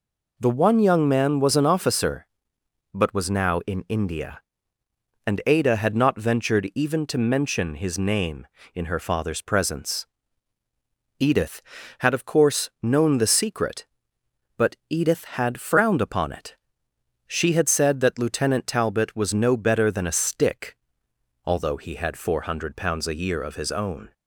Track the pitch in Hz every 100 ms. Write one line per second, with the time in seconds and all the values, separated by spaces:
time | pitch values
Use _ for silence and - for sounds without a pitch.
0 | _ _ _ _ 123 123 185 226 208 175
1 | 147 135 139 147 139 143 143 185 135 -
2 | 82 67 _ _ _ _ _ _ _ 98
3 | 104 98 90 98 92 85 - 92 - 110
4 | 98 80 69 - _ _ _ _ _ _
5 | _ _ - 101 - 156 135 110 107 107
6 | 131 107 113 117 - 110 95 - 147 160
7 | 151 131 113 131 143 - 87 73 95 85
8 | 98 104 87 71 62 _ - 90 82 82
9 | - 85 82 78 - 104 90 71 - -
10 | - _ _ _ _ _ _ _ _ _
11 | _ _ 139 113 78 - - - - -
12 | 123 127 - 156 147 - - _ 113 143
13 | 160 135 107 - 214 - 78 - - _
14 | _ _ _ _ _ - 117 - _ 160
15 | 165 165 - - 123 120 - 165 220 160
16 | 101 98 76 - - _ _ _ _ _
17 | _ _ _ - 175 165 156 - 143 135
18 | 127 120 120 - 139 131 - 120 113 101
19 | 110 - 98 104 120 127 107 113 107 98
20 | 87 - - - 135 - - _ _ _
21 | _ _ _ _ - 87 78 71 - 69
22 | 80 73 - 78 78 80 78 - 90 80
23 | 78 78 92 80 71 87 73 73 101 80
24 | - _